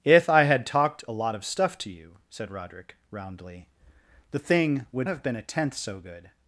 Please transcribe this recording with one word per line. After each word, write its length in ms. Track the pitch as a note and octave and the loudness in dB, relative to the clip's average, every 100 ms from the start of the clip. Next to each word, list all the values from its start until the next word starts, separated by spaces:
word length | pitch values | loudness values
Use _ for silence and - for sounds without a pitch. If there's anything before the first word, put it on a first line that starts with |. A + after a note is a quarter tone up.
"If 240 | C#3+ E3+ E3 | 8 6 8
I 140 | D#3 | 6
had 220 | C#3+ C3+ | 6 4
talked 380 | A#2 C#3 D3 - - | 2 2 2 -2 -10
a 60 | |
lot 240 | A2 A2+ G#2+ | -4 -4 -4
of 80 | |
stuff 340 | - - F#3 - | -6 -2 -2 -2
to 100 | G#2+ | -14
you," 300 | F2 E2 - _ | -14 -20 -20 _
said 200 | - G#2 | -12 -10
Roderick, 460 | G2 F2 F2 F2+ - _ | -10 -12 -14 -20 -20 _
roundly, 540 | G#2 F#2+ F#2 F2+ F2+ F2 _ - _ _ - _ | -12 -12 -12 -14 -16 -20 _ -20 _ _ -20 _
"the 80 | D3 | -10
thing 460 | - F3 D#3+ C#3 A#2 | 0 2 2 -2 -4
would 160 | B2 C#3 | -6 -4
have 160 | D#3 | -4
been 140 | C#3 A#2 | -6 -6
a 40 | |
tenth 340 | - - D3 | -6 -4 -4
so 260 | - - F#2+ | -4 -10 -12
good." 300 | F#2 F2 F2+ _ | -14 -18 -20 _